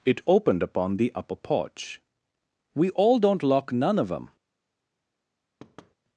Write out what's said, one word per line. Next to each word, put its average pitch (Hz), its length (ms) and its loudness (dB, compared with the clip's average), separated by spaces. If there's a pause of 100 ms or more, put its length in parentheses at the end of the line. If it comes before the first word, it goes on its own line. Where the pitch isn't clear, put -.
It 123 200 0
opened 160 380 2
upon 95 340 -2
the 117 180 -2
upper 92 220 -8
porch. - 640 -6 (720)
We 175 160 0
all 226 280 2
don't 202 240 2
lock 135 300 0
none 151 260 0
of 113 120 -2
'em. 65 200 -8 (1900)